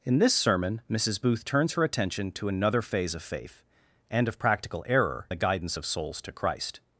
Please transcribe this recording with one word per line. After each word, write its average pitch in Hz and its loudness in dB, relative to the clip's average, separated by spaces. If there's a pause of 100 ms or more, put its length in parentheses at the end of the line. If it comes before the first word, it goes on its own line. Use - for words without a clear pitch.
In 127 2
this 240 4
sermon 98 2
Missus 110 -2
Booth 120 2
turns 147 2
her 165 2
attention 101 -2
to - -6
another 104 2
phase 90 -2
of 82 -8
faith - -10 (460)
and 117 2
of 110 -4
practical 104 0
error 101 0
the 90 -4
guidance 87 0
of 76 -8
souls 76 -6
to - -12
Christ. - -6 (180)